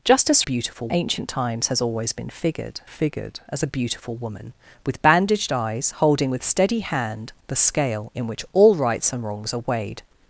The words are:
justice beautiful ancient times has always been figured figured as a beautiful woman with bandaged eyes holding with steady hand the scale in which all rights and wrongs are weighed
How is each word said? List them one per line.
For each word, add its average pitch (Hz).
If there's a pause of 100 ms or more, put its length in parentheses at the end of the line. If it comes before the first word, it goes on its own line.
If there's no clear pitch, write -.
justice 262
beautiful 120
ancient -
times 117
has 123
always 113
been 117
figured 113
figured 110
as 135
a 135
beautiful 123
woman 113 (320)
with -
bandaged 185
eyes 117
holding 147
with 127
steady 196
hand 113 (160)
the 135
scale 120
in 120
which 110
all 202
rights 123
and 123
wrongs 107
are 120
weighed 113 (260)